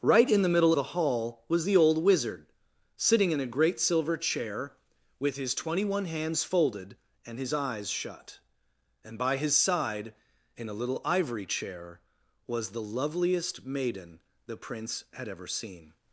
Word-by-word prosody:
Right 235 +3 +7
in 205 -1 +6
the 185 - +3
middle 170 -1 +5
the 140 +2 -2
hall 120 -8 -1
was 170 0 +1
the 200 0 +1
old 160 -3 +7
wizard, 165 - +2 0.5
sitting 200 -7 +4
in 145 - 0
a 125 -1 -6
great 160 +4 +3
silver 165 -1 +2
chair, - - -3 0.5
with 140 0 -1
his 135 -2 -2
twenty 170 +5 -2
one 200 -1 -1
hands 160 -1 -1
folded 115 - 0 0.3
and 120 +3 -9
his 130 +2 -4
eyes 120 -8 -2
shut, - - -6 0.6
and 110 0 -14
by 130 +2 +1
his 145 +1 +3
side, 115 - +2 0.4
in 115 -2 -7
a 105 - -8
little 125 +3 -3
ivory 125 - 0
chair, 85 -1 -6 0.5
was 115 -4 -4
the 115 -1 -5
loveliest 170 +10 -2
maiden 115 -11 -5 0.3
the - - -9
prince 115 -1 -7
had 130 -2 -9
ever 95 -3 -10
seen. 85 -7 -7
135 Hz, 165 wpm, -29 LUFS, 115-170 Hz, 0.6 s, Right